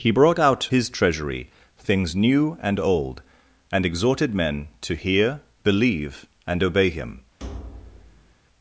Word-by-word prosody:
He 115 - +3
brought 155 +9 +5
out 140 -5 +3
His 125 -2 +2
treasury 75 - -2 0.3
things 95 -5 -1
new 140 +10 +2
and 100 -1 -1
old, 70 -10 -1 0.5
and 95 -1 +1
exhorted 120 - 0
men 75 -5 -3
to - - -4
hear, 105 +10 0 0.2
believe, 100 - 0 0.2
and 90 +1 -2
obey 95 0 +3
Him. 80 - -12
100 Hz, 125 wpm, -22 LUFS, 85-125 Hz, 0.5 s, brought